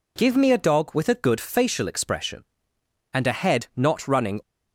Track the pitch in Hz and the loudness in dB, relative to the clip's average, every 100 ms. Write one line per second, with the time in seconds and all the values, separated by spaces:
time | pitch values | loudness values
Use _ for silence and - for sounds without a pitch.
0 | _ - 247 254 269 247 165 151 156 147 | _ 0 2 4 4 4 2 2 0 -2
1 | 160 240 127 113 - - 254 - 95 - | -2 0 2 0 0 0 0 -2 -4 -4
2 | - 82 - - _ _ _ _ _ _ | -4 -4 -6 -10 _ _ _ _ _ _
3 | _ 131 123 117 185 127 - - 139 - | _ -2 -2 0 0 0 -2 -2 0 0
4 | - 135 107 104 _ _ _ | -2 0 0 -6 _ _ _